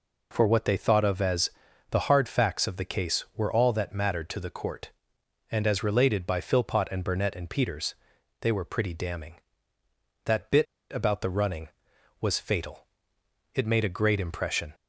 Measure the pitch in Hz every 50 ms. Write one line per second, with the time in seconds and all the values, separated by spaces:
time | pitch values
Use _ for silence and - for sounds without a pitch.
0 | _ _ _ _ _ _ - - 117 101 113 110 - - 101 - - - 110 107
1 | 104 101 95 92 98 92 90 87 - - - _ _ _ _ _ _ _ - 104
2 | - - 143 143 127 - - - 117 95 - - - 110 90 90 92 _ - 104
3 | 92 80 - - - _ _ - 107 95 - 113 123 123 110 107 98 - - 101
4 | 101 101 87 85 80 - - - 87 87 _ - - 95 78 - - - _ _
5 | _ _ _ _ _ _ _ _ _ _ 113 110 107 110 104 95 - 104 101 117
6 | 135 131 110 95 87 - 92 90 - - - 127 117 - - 107 95 - 98 92
7 | 87 95 90 92 101 98 - 90 85 - - 143 127 95 76 76 - - - _
8 | _ _ _ _ _ _ _ _ - 117 110 98 87 - - - 104 95 82 80
9 | 90 87 87 82 78 78 80 - _ _ _ _ _ _ _ _ _ _ _ _
10 | _ _ _ _ _ - 113 107 - _ - 147 156 _ _ _ _ _ - 113
11 | 98 107 104 - - 95 90 101 104 98 90 80 80 - _ _ _ _ _ _
12 | _ _ _ _ - 104 - - - - 107 90 - - - - _ _ _ _
13 | _ _ _ _ _ _ _ _ _ _ _ - 117 107 113 113 110 95 90 -
14 | 104 107 107 95 92 85 - - 92 80 - - 85 78 - _ _